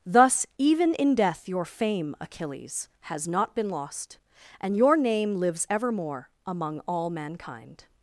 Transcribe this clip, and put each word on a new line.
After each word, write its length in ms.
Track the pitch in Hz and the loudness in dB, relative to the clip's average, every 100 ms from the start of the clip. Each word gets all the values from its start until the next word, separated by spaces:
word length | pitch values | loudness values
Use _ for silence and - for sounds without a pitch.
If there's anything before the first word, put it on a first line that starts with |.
Thus 420 | 185 226 254 - - - | 4 6 6 4 -4 0
even 380 | 285 320 339 | 2 4 2
in 180 | 330 285 | 2 2
death 340 | 254 190 165 - | 4 2 0 -6
your 180 | 185 | -6
fame, 500 | 165 - 214 202 151 139 | -6 -2 -2 -2 -4 -8
Achilles, 720 | 156 - 156 135 120 - - _ | -14 -10 -8 -8 -10 -10 -10 _
has 260 | - 156 165 | -10 -6 -2
not 260 | 180 220 | 0 0
been 160 | - 208 | -2 -4
lost, 480 | 160 143 - - - _ _ - - | -4 -6 -10 -14 -18 _ _ -20 -8
and 160 | 190 | -4
your 220 | 202 262 320 | 4 6 6
name 420 | 247 220 214 196 | 4 0 0 0
lives 280 | 180 170 - | 0 -2 -2
evermore 600 | 208 240 214 160 135 - _ - | -2 -2 -4 -4 -8 -12 _ -8
among 320 | 180 156 151 - | -4 -4 -6 -6
all 220 | 175 170 | -4 -4
mankind. 760 | 165 147 165 - 120 127 156 _ _ | -6 -8 -10 -12 -14 -16 -20 _ _